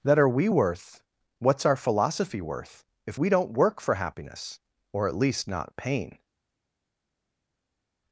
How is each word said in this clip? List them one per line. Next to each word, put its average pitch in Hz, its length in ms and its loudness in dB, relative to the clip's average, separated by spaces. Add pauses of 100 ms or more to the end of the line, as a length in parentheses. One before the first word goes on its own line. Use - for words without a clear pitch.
That 143 140 4
are 143 120 6
we 139 200 2
worth, 107 560 0 (360)
what's 135 260 2
our 143 100 4
philosophy 117 640 -2
worth, 76 460 -10 (200)
if 110 140 -10
we 175 120 0
don't 180 280 0
work 190 220 2
for 117 160 0
happiness, - 640 -10 (320)
or 101 160 -2
at 73 80 -4
least 123 320 -2
not 90 280 -6
pain. 131 440 -6 (1900)